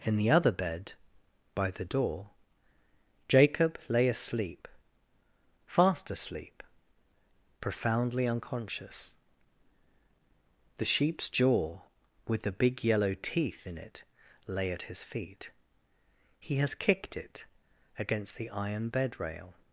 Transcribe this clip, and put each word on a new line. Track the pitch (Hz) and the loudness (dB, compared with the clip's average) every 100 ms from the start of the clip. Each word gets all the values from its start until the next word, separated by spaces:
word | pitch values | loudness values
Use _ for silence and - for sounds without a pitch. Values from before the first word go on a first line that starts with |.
In | - | 0
the | 107 107 | 2 4
other | 160 151 | 6 4
bed | 92 90 82 98 - - - _ _ _ | 0 -4 -4 -10 -18 -20 -20 _ _ _
by | - 95 | -2 -2
the | - | -4
door | 92 135 110 80 104 _ _ _ _ _ _ _ _ _ - | -4 0 0 -4 -10 _ _ _ _ _ _ _ _ _ 4
Jacob | 131 147 - 165 - - | 6 6 4 0 0 0
lay | 120 127 | 2 2
asleep, | 117 - 117 92 78 - - _ _ _ _ _ _ _ _ _ | 0 -4 -4 -4 -8 -20 -20 _ _ _ _ _ _ _ _ _
fast | - 185 175 - | 4 6 4 -6
asleep, | 95 - 80 - _ - _ _ _ _ _ _ _ _ _ | -6 -6 -8 -10 _ -20 _ _ _ _ _ _ _ _ _
profoundly | 104 - 117 117 123 123 123 | -6 -2 0 2 2 0 0
unconscious. | 117 - 127 104 - 101 - - _ _ _ _ _ _ _ _ _ _ _ _ _ _ _ _ - | -2 -4 -6 -6 -10 -10 -14 -16 _ _ _ _ _ _ _ _ _ _ _ _ _ _ _ _ -4
The | 110 | -2
sheep's | - 151 160 | 2 0 0
jaw | - - 131 113 80 87 - _ _ _ - | -6 2 4 4 2 -6 -18 _ _ _ -2
with | 110 | -2
the | 104 | -2
big | 95 127 127 | 2 2 4
yellow | 113 107 101 | 2 4 2
teeth | 95 - 170 131 - - | 0 -4 -2 -2 -4 -12
in | 82 | -10
it | - - - _ - - - | -12 -16 -20 _ -20 -20 -8
lay | 95 95 | -4 -2
at | 90 | -4
his | - 90 | -8 -10
feet. | - 123 90 98 - _ _ _ _ _ _ _ _ _ | -8 -8 -8 -12 -16 _ _ _ _ _ _ _ _ _
He | - 139 | -4 0
has | 143 | 0
kicked | - - 190 - - | 2 2 2 -2 -12
it | - - - _ _ _ _ - | -12 -18 -20 _ _ _ _ -8
against | 104 107 101 - | -2 -2 -4 -8
the | 113 | -6
iron | 104 101 104 113 | -4 -4 -2 -2
bed | 131 131 - | -2 -4 -4
rail. | 85 82 90 - _ | -8 -8 -14 -20 _